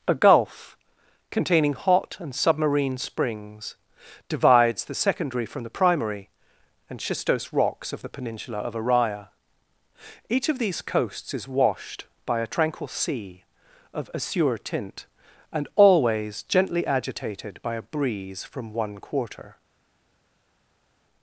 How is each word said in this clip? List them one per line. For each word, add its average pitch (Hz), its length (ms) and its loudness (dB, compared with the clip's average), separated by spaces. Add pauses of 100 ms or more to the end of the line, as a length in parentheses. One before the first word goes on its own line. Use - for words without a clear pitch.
A 165 80 2
gulf, 143 640 4 (500)
containing 160 440 2
hot - 460 0
and 151 140 -8
submarine 147 640 0
springs, 107 760 -6 (540)
divides 120 560 6
the 139 100 -8
secondary 127 500 -2
from 123 180 -8
the 113 60 -8
primary 113 600 0 (600)
and 120 100 -10
schistose - 520 -2
rocks - 420 0
of 127 80 -10
the 131 80 -10
peninsula 117 480 -8
of 110 160 -4
Araya. 113 540 2 (1000)
Each 254 220 0
of 277 80 0
these 220 240 -2
coasts - 540 -2
is 117 120 -6
washed 127 580 0 (200)
by 117 160 0
a 113 60 -2
tranquil 156 400 -2
sea, 101 560 -6 (500)
of 143 200 -6
azure 143 440 0
tint, - 480 -8 (480)
and 147 220 -4
always 117 680 6
gently 170 420 0
agitated 120 760 -4
by 117 140 -4
a 113 60 -6
breeze 101 640 -4
from 113 300 -10
one 104 240 -4
quarter. 113 600 -6 (1700)